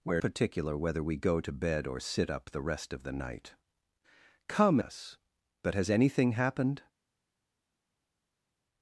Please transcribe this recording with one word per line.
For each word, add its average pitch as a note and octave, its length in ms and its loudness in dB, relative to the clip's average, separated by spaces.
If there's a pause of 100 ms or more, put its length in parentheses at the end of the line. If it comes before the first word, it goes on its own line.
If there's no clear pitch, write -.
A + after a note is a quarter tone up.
"We're E2+ 180 2
particular E2 580 0
whether D#2+ 260 0
we D#2+ 120 0
go E2 260 2
to D#2 100 -6
bed D2+ 360 -2
or B1+ 120 -6
sit - 320 -2
up C#2 200 -8
the C#2+ 100 -6
rest D2+ 320 -6
of C2 100 -10
the C2+ 100 -6
night. B1+ 420 -8 (920)
Come F#3+ 320 4
us. - 400 -6 (440)
But F2+ 120 0
has G2 160 0
anything B2 420 4
happened?" C3 500 -2 (2000)